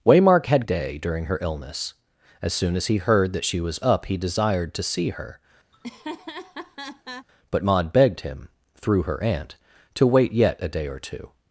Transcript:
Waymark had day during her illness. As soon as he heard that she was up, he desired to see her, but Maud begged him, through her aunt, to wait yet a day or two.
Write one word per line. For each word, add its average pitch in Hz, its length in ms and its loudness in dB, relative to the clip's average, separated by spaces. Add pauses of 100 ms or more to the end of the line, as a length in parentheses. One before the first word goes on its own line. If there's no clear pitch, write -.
Waymark 180 420 6
had 131 180 2
day 73 360 -4
during 82 280 -4
her 92 160 -2
illness. 76 520 -8 (480)
As 90 120 -4
soon 87 220 0
as 90 120 -4
he 107 100 2
heard 95 380 2
that 85 100 -4
she 90 160 -2
was 82 220 -4
up, 120 240 2
he 95 100 -2
desired 90 580 -2
to - 80 -6
see 165 280 -4
her, - 300 -14 (2000)
but 80 120 -2
Maud 90 280 2
begged 127 300 4
him, 67 280 -12 (280)
through 98 260 2
her 80 180 -4
aunt, 87 360 -4 (380)
to 135 120 4
wait 123 240 4
yet 110 300 2
a 85 80 -4
day 78 180 -4
or 67 120 -8
two. - 320 -14 (200)